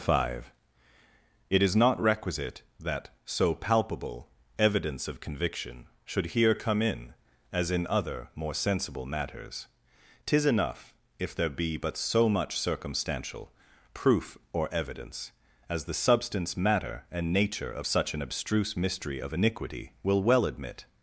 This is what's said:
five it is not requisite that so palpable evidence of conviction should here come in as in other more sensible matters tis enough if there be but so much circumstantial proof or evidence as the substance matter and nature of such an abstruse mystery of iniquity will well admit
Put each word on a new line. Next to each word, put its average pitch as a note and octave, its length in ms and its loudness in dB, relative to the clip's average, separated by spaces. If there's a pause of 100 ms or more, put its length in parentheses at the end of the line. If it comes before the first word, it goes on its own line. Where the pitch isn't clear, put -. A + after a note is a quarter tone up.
five B1 500 0 (1000)
it F#2+ 100 6
is F#2+ 140 4
not A#2 260 6
requisite F2+ 640 0 (160)
that D#2+ 300 -6 (140)
so F2 300 2
palpable D2 760 0 (280)
evidence F#2+ 500 2
of C#2 120 -8
conviction C#2 640 -6 (200)
should F#2 220 -2
here A2+ 280 4
come G#2+ 260 0
in C#2 320 -2 (400)
as F2+ 160 0
in F2+ 160 2
other D#2 500 -2
more D#2 200 -6
sensible D2+ 500 -2
matters C2+ 600 -8 (580)
tis D3 220 2
enough F#2+ 480 0 (240)
if F2+ 160 -4
there E2 160 0
be D#2+ 260 -2
but D#2 200 -4
so A#2 300 4
much G2 320 0
circumstantial C#2+ 920 -6 (400)
proof - 460 2 (120)
or D#2+ 220 -2
evidence C2+ 600 -8 (360)
as E2 140 -2
the E2+ 100 -6
substance A2+ 640 2
matter F#2 540 0
and E2+ 200 -2
nature F#2+ 400 2
of C#2 160 -6
such - 300 0
an D2 80 -4
abstruse G2+ 540 -2
mystery E2 420 -2
of C#2 140 -6
iniquity D2 580 -2 (140)
will G2 180 4
well A2+ 240 4
admit C2 380 -8 (180)